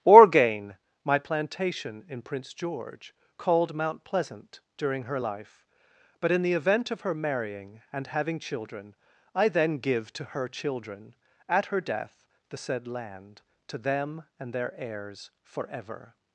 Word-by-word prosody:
Orgain, 155 Hz, -, +11 dB, 0.3 s
my 140 Hz, 0 st, +4 dB
plantation 155 Hz, -, -4 dB
in 125 Hz, -3 st, -10 dB
Prince 135 Hz, -1 st, -8 dB
George, 170 Hz, -2 st, -8 dB, 0.2 s
called 170 Hz, -2 st, +2 dB
Mount 155 Hz, 0 st, -3 dB
Pleasant, 155 Hz, -, -5 dB, 0.2 s
during 135 Hz, -3 st, -2 dB
her 135 Hz, +2 st, -4 dB
life, 105 Hz, -5 st, -7 dB, 0.6 s
but 170 Hz, -, +2 dB
in 180 Hz, 0 st, +3 dB
the 180 Hz, 0 st, +2 dB
event 200 Hz, +8 st, +2 dB
of 230 Hz, -, -5 dB
her 185 Hz, -5 st, -2 dB
marrying 110 Hz, -9 st, -5 dB
and 135 Hz, -1 st, -6 dB
having 155 Hz, +3 st, -2 dB
children, 105 Hz, -7 st, -9 dB, 0.4 s
I 200 Hz, +4 st, +4 dB
then 160 Hz, -5 st, +2 dB
give 115 Hz, -4 st, -2 dB
to -, -, -8 dB
her 130 Hz, -3 st, -5 dB
children, 110 Hz, -7 st, -7 dB, 0.3 s
at -, -, +3 dB
her -, -, -1 dB
death, -, -, -7 dB, 0.2 s
the -, -, -9 dB
said 125 Hz, -1 st, -5 dB
land, 105 Hz, -5 st, -11 dB, 0.3 s
to -, -, -7 dB
them 140 Hz, +4 st, -3 dB
and 125 Hz, -3 st, -10 dB
their 125 Hz, 0 st, -4 dB
heirs 100 Hz, -5 st, -10 dB
forever. -, -, -10 dB
135 Hz, 145 wpm, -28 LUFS, 110-165 Hz, 0.6 s, Orgain